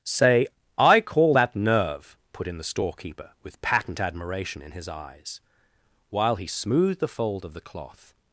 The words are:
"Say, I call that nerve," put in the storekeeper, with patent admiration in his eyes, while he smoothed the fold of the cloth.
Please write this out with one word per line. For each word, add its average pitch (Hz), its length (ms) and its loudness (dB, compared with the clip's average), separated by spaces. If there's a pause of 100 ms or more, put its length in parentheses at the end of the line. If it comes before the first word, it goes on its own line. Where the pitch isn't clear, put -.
"Say, 123 440 4 (300)
I 180 240 8
call 160 340 4
that 123 220 4
nerve," 101 640 0 (160)
put - 140 -8
in 87 100 -8
the 80 60 -12
storekeeper, - 680 -6 (120)
with - 180 -16
patent 98 380 -2
admiration 87 640 -6
in 76 80 -16
his 87 160 -12
eyes, 73 540 -14 (680)
while 107 280 0
he 87 100 -10
smoothed 175 540 0
the 156 80 -2
fold 101 360 -4
of 78 80 -12
the 82 80 -14
cloth. - 540 -16 (180)